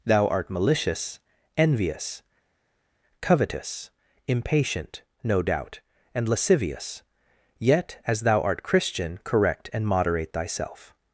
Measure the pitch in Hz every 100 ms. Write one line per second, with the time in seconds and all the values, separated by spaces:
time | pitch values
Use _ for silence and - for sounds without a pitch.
0 | - 107 104 95 - 92 101 156 - 80
1 | - - _ _ _ - 160 123 87 -
2 | - - _ _ _ _ _ _ _ _
3 | _ _ - 165 95 67 - - - _
4 | _ _ - 120 - 156 135 - - -
5 | _ _ 113 98 90 78 64 - _ _
6 | _ 127 113 110 - 175 90 65 - -
7 | _ _ _ _ _ _ 113 156 - -
8 | - 110 113 107 98 90 - 185 - -
9 | 82 87 - 113 95 76 - 110 107 92
10 | 87 85 80 82 82 - - - - _
11 | _